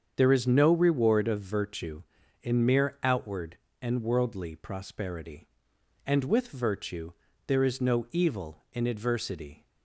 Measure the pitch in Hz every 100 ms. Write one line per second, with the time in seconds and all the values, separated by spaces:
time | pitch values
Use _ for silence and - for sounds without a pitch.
0 | _ - 131 135 120 127 151 170 175 151
1 | 113 107 104 104 95 104 101 - 85 76
2 | - _ _ _ 123 120 120 131 139 -
3 | 131 127 107 98 82 - _ _ 120 123
4 | 110 123 123 98 85 78 - 98 - -
5 | 95 85 80 76 _ _ _ _ _ _
6 | - 143 127 226 247 131 120 98 - 85
7 | 82 - _ _ - 135 135 123 127 120
8 | 113 170 175 110 80 76 _ 120 120 107
9 | 120 117 - 85 73 73 _ _